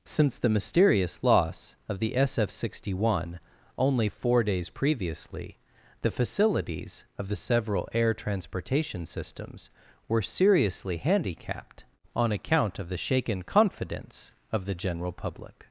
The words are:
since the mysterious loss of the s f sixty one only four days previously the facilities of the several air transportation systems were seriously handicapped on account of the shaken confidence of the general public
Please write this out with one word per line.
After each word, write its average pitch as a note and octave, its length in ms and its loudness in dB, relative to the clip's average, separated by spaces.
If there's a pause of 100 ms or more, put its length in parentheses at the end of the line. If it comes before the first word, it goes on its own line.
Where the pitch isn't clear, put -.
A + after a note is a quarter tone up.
since - 360 2
the A#2+ 100 2
mysterious A2 720 4
loss F#2 520 2 (120)
of G2 120 -4
the A2 180 0
s C3 220 2
f G#2 100 2
sixty - 500 -4
one F2 400 0 (380)
only B2 320 2
four A#2+ 320 2
days F#2+ 260 0
previously F2+ 920 -4 (440)
the A#2 80 2
facilities G#2 960 0 (140)
of G2 80 -4
the G2+ 80 -2
several G#2+ 580 0
air A#2 220 2
transportation G2 920 -4
systems - 640 -10 (400)
were A2+ 140 2
seriously A#2+ 760 2
handicapped B2+ 840 -2 (320)
on A#2 160 2
account A2 480 0
of F2 100 -6
the F2+ 80 -2
shaken A#2 460 -2
confidence - 880 -2 (200)
of G2 140 -2
the F#2+ 100 -2
general F2 360 -2
public - 420 -8 (160)